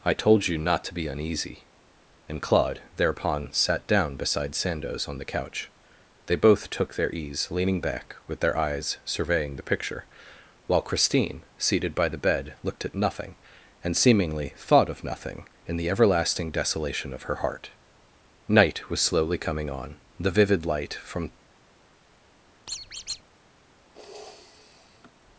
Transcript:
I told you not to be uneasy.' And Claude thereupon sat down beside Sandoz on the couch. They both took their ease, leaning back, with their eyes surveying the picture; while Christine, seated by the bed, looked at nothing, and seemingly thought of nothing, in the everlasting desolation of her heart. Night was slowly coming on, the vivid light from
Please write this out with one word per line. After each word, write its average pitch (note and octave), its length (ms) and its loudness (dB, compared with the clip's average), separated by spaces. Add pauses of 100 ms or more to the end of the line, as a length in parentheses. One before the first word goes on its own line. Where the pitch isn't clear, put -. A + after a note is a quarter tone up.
I E2+ 120 2
told G#2+ 320 6
you E2+ 100 0
not D#2+ 280 0
to F2 100 -10
be E2 140 -4
uneasy.' D2 560 -6 (640)
And D#2 120 -6
Claude C#2 400 2 (160)
thereupon D#2 560 0
sat - 360 0
down D#2+ 280 2
beside C#2+ 380 -4
Sandoz D2 540 -4
on C#2 100 -8
the C#2 60 -8
couch. - 460 -6 (560)
They F2 100 2
both G#2 340 6
took - 240 -2
their E2 180 -2
ease, D2 380 -6
leaning F#2 300 0
back, C#2 340 -6 (140)
with D#2 120 -8
their D#2+ 180 2
eyes D2+ 460 -2
surveying D2+ 540 -2
the - 140 -8
picture; - 360 -4 (600)
while E2+ 160 4
Christine, - 600 0 (120)
seated E2+ 400 0
by E2+ 100 2
the D#2 120 -4
bed, D2 440 0
looked - 220 -6
at - 100 -6
nothing, F2+ 400 -2 (480)
and F2+ 140 -2
seemingly D#2+ 600 4
thought C3 320 4
of D2+ 140 -8
nothing, - 440 -8 (180)
in E2+ 100 -4
the E2+ 140 -2
everlasting F2+ 640 2
desolation D2 640 -4
of C2 100 -10
her - 140 -4
heart. - 340 -6 (760)
Night G2+ 420 4
was E2 120 -2
slowly E2 380 2
coming D2+ 300 -2
on, C2+ 280 -8 (240)
the F#2 100 0
vivid G2 340 4
light D2+ 380 -2
from E2 280 -6 (4000)